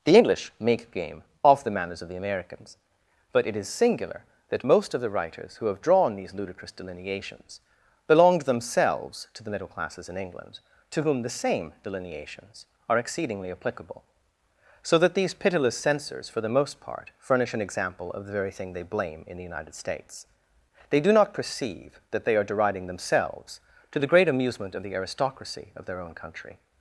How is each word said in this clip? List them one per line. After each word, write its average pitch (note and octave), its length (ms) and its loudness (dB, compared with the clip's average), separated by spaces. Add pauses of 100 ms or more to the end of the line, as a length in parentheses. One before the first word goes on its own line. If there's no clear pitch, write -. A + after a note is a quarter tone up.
The E3 140 10
English - 460 6
make A2+ 300 0
game E2 320 -8 (200)
of C#3 220 8
the A2 60 0
manners F2 300 -4
of F2 60 -10
the F2+ 80 -10
Americans; F#2+ 640 -6 (560)
but B2 120 4
it G#2+ 120 -4
is G2 100 -6
singular G3 560 0 (240)
that - 180 -4
most F3 300 4
of C3 80 -2
the A#2+ 80 -4
writers F2+ 480 -6
who A#2 100 -4
have F#2+ 140 0
drawn D#3 360 4
these F#2 180 -12
ludicrous F#2+ 360 -8
delineations F#2 920 -10 (460)
belonged E3+ 360 6
themselves A#2 880 -2
to - 100 -18
the G#2+ 60 -12
middle F#2+ 180 -6
classes E2+ 440 -10
in F#2 80 -8
England, F2+ 400 -12 (320)
to D#3+ 100 -2
whom C#3 220 0
the A#2+ 160 -8
same A#2 340 -2 (100)
delineations F#2 840 -12 (240)
are A2+ 80 4
exceedingly G#2+ 520 -4
applicable: - 540 -8 (760)
so E3 160 4
that F3 160 4
these F#3+ 260 -2
pitiless D#3 380 2
censors C#3+ 500 -2
for A2+ 140 -4
the A2 120 -2
most C#3 240 0
part - 380 -14
furnish B2 380 0
an A2 80 -2
example F#2 480 -4
of G2+ 160 -10
the G2 60 -10
very G2 180 -2
thing F#2 240 -10
they F2+ 100 -6
blame F2 420 -6
in F2+ 120 -14
the F2+ 100 -12
United D#2 260 -12
States; - 520 -10 (640)
they D3 100 4
do F3 100 4
not G#3+ 220 6
perceive F2+ 680 -8 (100)
that G#2+ 160 -2
they A2+ 100 4
are G#2 160 2
deriding G2+ 340 2
themselves, - 760 -4 (280)
to - 80 -4
the C#3 140 2
great F3 160 8
amusement A#2+ 460 -2
of F#2 80 -8
the G2 100 -10
aristocracy - 840 -6
of - 120 -14
their F#2 140 -8
own E2+ 120 -12
country. - 460 -16 (220)